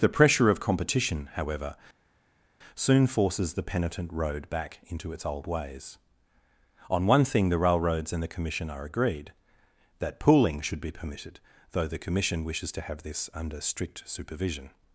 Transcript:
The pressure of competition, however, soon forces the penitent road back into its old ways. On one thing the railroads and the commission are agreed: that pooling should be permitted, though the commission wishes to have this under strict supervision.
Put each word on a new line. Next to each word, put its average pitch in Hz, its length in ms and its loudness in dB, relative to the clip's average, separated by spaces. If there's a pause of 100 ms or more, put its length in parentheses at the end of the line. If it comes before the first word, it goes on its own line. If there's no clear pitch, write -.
The 104 80 4
pressure 143 400 6
of 101 100 4
competition, 82 720 0
however, 73 420 -6 (1000)
soon 131 320 6
forces 95 460 2
the 92 80 -4
penitent 85 500 -4
road 73 360 -4
back 80 380 -6
into 85 240 -8
its - 160 -8
old 73 180 -6
ways. 73 540 -8 (880)
On 90 180 2
one 131 180 6
thing 98 240 2
the 87 100 2
railroads 82 540 2
and 82 100 -2
the 82 120 -8
commission 80 360 -4
are 71 140 -10
agreed: 78 480 -2 (680)
that - 220 -6
pooling 113 400 6
should - 180 -6
be 78 140 -6
permitted, - 480 -12 (320)
though 82 160 0
the 78 100 -4
commission 85 460 0
wishes 80 260 -6
to 80 120 -8
have 76 200 -8
this - 320 -8
under 76 260 -6
strict - 480 -6
supervision. 78 600 -6 (240)